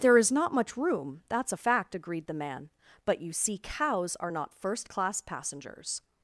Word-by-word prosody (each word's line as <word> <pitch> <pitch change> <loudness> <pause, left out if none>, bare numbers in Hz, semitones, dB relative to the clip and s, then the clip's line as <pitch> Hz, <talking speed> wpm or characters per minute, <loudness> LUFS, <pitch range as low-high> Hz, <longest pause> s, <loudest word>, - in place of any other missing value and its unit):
"There 245 -2 +11
is 230 +1 +8
not 305 +6 +4
much 240 -2 +1
room, 155 - -1
that's 240 +3 0
a - - -3
fact," 240 -6 +3
agreed 170 -3 -6
the 155 -2 -5
man. 145 +1 -7 0.3
"But 200 -6 +2
you 165 0 -8
see 200 +4 +2
cows 190 - 0
are 175 - -3
not 155 -4 -4
first 200 +4 -4
class 190 0 0
passengers." 140 -1 -6
190 Hz, 195 wpm, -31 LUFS, 160-240 Hz, 0.3 s, There